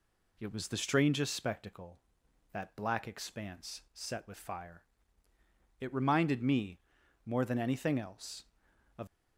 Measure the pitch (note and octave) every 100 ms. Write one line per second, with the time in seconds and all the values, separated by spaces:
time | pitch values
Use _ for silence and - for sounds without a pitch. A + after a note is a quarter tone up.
0 | _ _ _ _ G#2+ G#2+ - A2 - C#3
1 | C#3+ C#3 C#3+ - A#2+ G#2 G2+ - F2 E2
2 | _ _ _ _ _ G#2 F#2+ - G#2+ A2+
3 | - G2+ - - G2+ F2 - - _ -
4 | - A2+ - G2 - F2+ F2 E2+ _ _
5 | _ _ _ _ _ _ _ _ C3 C3
6 | C3+ D3+ E3 B2+ B2 C3+ G2+ F2 _ _
7 | _ _ - A#2+ B2 A#2+ A#2 C3 D#3+ C3+
8 | G2+ - - - - _ _ _ _ -
9 | G#2 _ _